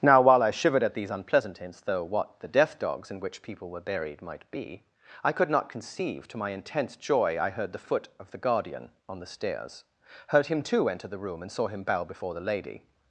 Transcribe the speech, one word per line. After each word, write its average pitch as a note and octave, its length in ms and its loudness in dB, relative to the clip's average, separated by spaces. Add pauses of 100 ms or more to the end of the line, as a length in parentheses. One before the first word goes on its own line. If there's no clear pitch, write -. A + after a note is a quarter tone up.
Now C#3 160 10
while B2+ 220 10
I A2 80 4
shivered C3+ 320 2
at G#2+ 140 0
these G#2 160 -6
unpleasant G2+ 480 0
hints F2+ 220 -12
though F#2 220 -2
what F#2 360 -4
the - 80 -14
"death C#3 320 2
dogs" D#2 320 -6
in G2 80 -10
which F#2+ 240 -8
people F#2+ 260 -12
were F2 120 -10
buried E2 420 -6
might - 260 -14
be, - 340 -10 (400)
I C#3+ 80 2
could D#3 180 2
not D3 200 0
conceive A2+ 600 -8
to - 80 -10
my G#2 120 -4
intense G#2+ 460 -6
joy G2+ 440 0
I F#2+ 120 -2
heard G2 200 -6
the - 140 -12
foot - 240 -2 (100)
of F#2+ 120 -18
the - 80 -14
Guardian D#2+ 500 -2 (180)
on F#2+ 120 -10
the F2+ 80 -12
stairs, B1 560 -8 (460)
heard C#3+ 180 6
him D#3 160 0
too F#3 260 2
enter F#2 180 -6
the G2 120 -10
room F2+ 240 -8
and G2 80 -10
saw A2 160 -2
him G2 160 -8
bow F#2 200 0
before F2 300 -8
the E2+ 80 -8
lady. F#2 400 -6 (280)